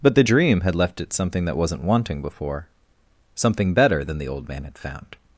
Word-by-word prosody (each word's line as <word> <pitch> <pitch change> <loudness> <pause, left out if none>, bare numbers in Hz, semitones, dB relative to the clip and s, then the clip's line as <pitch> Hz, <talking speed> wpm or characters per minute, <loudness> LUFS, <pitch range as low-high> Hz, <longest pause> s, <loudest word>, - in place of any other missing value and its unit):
But 140 -2 +5
the 135 - +8
dream 125 - +4
had 90 -1 -1
left 90 0 -1
it - - -10
something 90 -1 -2
that 85 - -4
wasn't 85 0 -2
wanting 105 -7 0
before, 70 +2 -8 0.7
something 105 -5 +1
better 70 -4 +4
than 80 -1 -7
the 70 -3 -8
old 70 +1 -9
man 70 0 -10
had 70 - -17
found. - - -13
90 Hz, 210 wpm, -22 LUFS, 75-105 Hz, 0.7 s, the